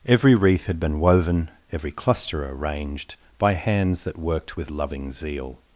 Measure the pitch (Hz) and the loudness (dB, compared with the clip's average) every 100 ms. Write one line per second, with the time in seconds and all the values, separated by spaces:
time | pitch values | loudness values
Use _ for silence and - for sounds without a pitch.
0 | - 123 135 117 95 92 - 82 82 76 | 4 4 6 6 6 4 0 -4 -2 2
1 | 87 92 85 87 82 _ _ 82 76 - | 4 6 4 0 -2 _ _ -8 -8 -4
2 | - 120 - 80 69 67 76 73 71 71 | -2 -2 -2 -6 -8 -6 -6 -4 -8 -8
3 | - - _ _ 104 90 - 101 92 87 | -12 -20 _ _ 0 2 0 0 0 0
4 | - - 80 80 - - 76 76 71 69 | -4 -6 -2 -2 -4 -10 -8 -6 -6 -6
5 | 69 67 78 71 65 64 _ | -10 -10 -8 -8 -10 -14 _